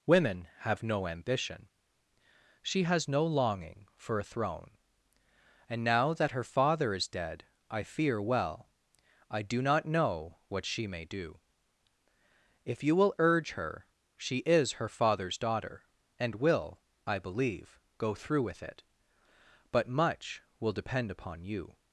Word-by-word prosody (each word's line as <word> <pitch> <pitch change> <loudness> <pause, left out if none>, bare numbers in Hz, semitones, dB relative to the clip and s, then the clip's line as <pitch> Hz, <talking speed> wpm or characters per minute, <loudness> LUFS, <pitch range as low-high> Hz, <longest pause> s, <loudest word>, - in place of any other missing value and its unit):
Women 140 - +6
have - - 0
no 105 -5 -1
ambition. 85 +10 -3 0.9
She 190 - +1
has 170 -3 +2
no 145 +2 +3
longing 105 - -1
for 110 -2 -3
a - - -3
throne; 100 -5 -5 1.0
and 115 0 -4
now 115 +7 +5
that 155 -3 +2
her 125 -2 -2
father 140 0 +3
is 95 -2 0
dead - - -6 0.3
I - - -3
fear 140 -9 0
well, 125 +4 -1 0.6
I 105 0 -3
do 120 +5 -1
not 145 +4 +4
know 90 - 0
what 95 -1 -4
she 115 -2 -2
may 85 -4 -8
do. 85 -1 -9 1.3
If 120 - -5
you 150 +3 +4
will 200 +2 +6
urge 165 -1 +5
her, - - -7 0.3
she 130 - -3
is 160 -6 +5
her 115 - -5
father's 105 -6 +2
daughter, 115 -2 -3 0.3
and 120 -3 -2
will, 155 +7 +2 0.3
I 100 -2 0
believe, 115 +7 -3 0.2
go 110 -2 -1
through 150 +6 0
with 95 -7 -7
it. - - -12 0.9
But - - +3
much - - 0 0.2
will 110 -1 +1
depend 125 -5 -2
upon 90 -2 -11
you." 100 +1 -7
115 Hz, 145 wpm, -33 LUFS, 100-145 Hz, 1.3 s, Women